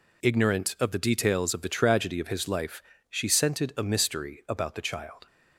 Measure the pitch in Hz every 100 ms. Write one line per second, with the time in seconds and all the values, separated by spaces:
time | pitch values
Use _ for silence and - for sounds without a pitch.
0 | _ _ 127 117 110 95 95 - 120 101
1 | 117 117 107 92 90 87 90 - 117 113
2 | 95 87 82 95 - 92 80 - _ _
3 | _ - 104 - 151 147 139 - 104 107
4 | - 78 71 71 - - 80 - - 87
5 | 71 - - _ _